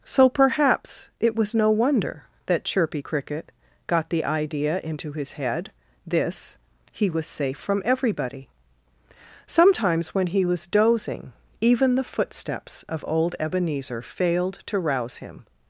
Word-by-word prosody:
So 260 -1 +6
perhaps 270 +2 +2
it 230 -1 +2
was 220 -1 0
no 215 -1 +4
wonder 235 +6 +1 0.2
that - - +1
Chirpy 160 -5 0
Cricket 150 +2 -5 0.4
got 165 -2 +1
the 165 -2 0
idea 155 +2 -1
into 155 -1 -6
his 145 -2 -6
head 145 - -3 0.4
this - - -2 0.3
he 205 -3 0
was 160 -2 -2
safe 140 -1 -1
from 200 -1 -2
everybody. 215 - -1 1.0
Sometimes, 200 - +4
when 190 -2 +1
he 190 +1 +1
was 175 -1 -1
dozing, 215 - +1 0.3
even 245 +3 +4
the 265 +1 +1
footsteps - - -4
of 160 -1 -6
old 160 +2 0
Ebenezer 150 -7 -2
failed 180 +6 -1
to 205 - -1
rouse 135 -8 -1
him. - - -14
175 Hz, 140 wpm, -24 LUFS, 155-220 Hz, 1.0 s, So